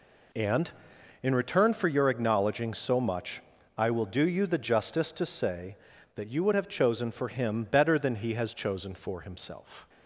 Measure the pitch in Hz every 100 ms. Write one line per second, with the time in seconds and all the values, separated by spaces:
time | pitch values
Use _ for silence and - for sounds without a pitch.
0 | _ _ _ 113 104 120 - - - -
1 | - - 131 127 123 185 220 220 180 139
2 | 135 120 113 107 101 104 117 110 - 127
3 | 120 90 - - - _ _ - 113 117
4 | 104 113 160 180 196 165 117 123 - 160
5 | 160 - - - 110 87 90 104 - -
6 | - - 101 135 196 202 190 - 127 113
7 | 120 - 123 123 117 110 107 139 151 156
8 | 135 110 113 110 113 - 107 95 95 95
9 | - 90 90 90 - - - - - _